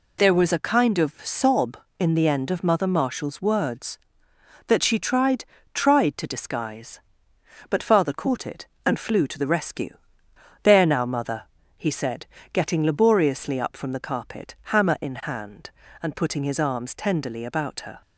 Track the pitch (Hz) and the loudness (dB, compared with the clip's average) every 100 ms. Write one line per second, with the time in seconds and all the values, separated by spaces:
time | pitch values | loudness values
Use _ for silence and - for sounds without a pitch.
0 | _ - 202 180 175 170 - 233 247 185 | _ 2 4 6 4 2 0 2 2 2
1 | 160 - - - 269 233 120 - _ _ | 0 -2 -6 0 2 2 -2 -6 _ _
2 | 170 165 160 143 135 180 175 165 190 175 | 0 2 2 0 -2 -2 0 0 0 0
3 | 156 - 147 - 196 214 147 120 - - | 0 -4 -8 -4 -2 0 -2 -6 -10 -10
4 | _ _ _ _ _ - - - - 226 | _ _ _ _ _ -20 0 2 2 0
5 | - 254 269 262 - _ _ - 269 285 | 0 0 2 0 -4 _ _ 0 4 4
6 | 170 - - 131 - 123 113 110 113 - | 2 -2 -8 -8 -4 -6 -6 -10 -12 -12
7 | _ _ _ _ _ - - - - 214 | _ _ _ _ _ -20 -4 -4 4 4
8 | 165 - 269 254 - - - _ - 214 | 4 -2 -2 -2 -4 -12 -18 _ -2 -2
9 | - 214 139 - 139 - - - 98 - | 0 0 0 -2 -2 0 -2 -6 -8 -10
10 | _ _ _ _ - _ - 202 175 139 | _ _ _ _ -20 _ 6 8 6 2
11 | 123 123 117 113 - _ _ _ 160 - | 0 -2 -4 -6 -8 _ _ _ -4 -2
12 | 135 120 - - - - 156 160 156 147 | -4 -6 -12 -20 -6 -4 -2 0 0 4
13 | 226 214 151 131 - 131 123 - 131 131 | 4 4 2 0 -4 -4 -4 -6 -6 -6
14 | - 127 - - - - - 214 190 156 | -6 -8 -8 -16 -16 -18 -2 2 2 0
15 | 143 123 - 120 104 - - _ - - | -4 -8 -8 -8 -10 -16 -20 _ -20 -8
16 | 160 - 165 147 143 139 147 123 123 - | -8 -4 -4 -2 -2 0 0 -2 -6 -4
17 | 208 175 131 113 117 156 143 - 113 107 | -2 -2 -2 -8 -6 -4 -4 -8 -14 -16
18 | _ | _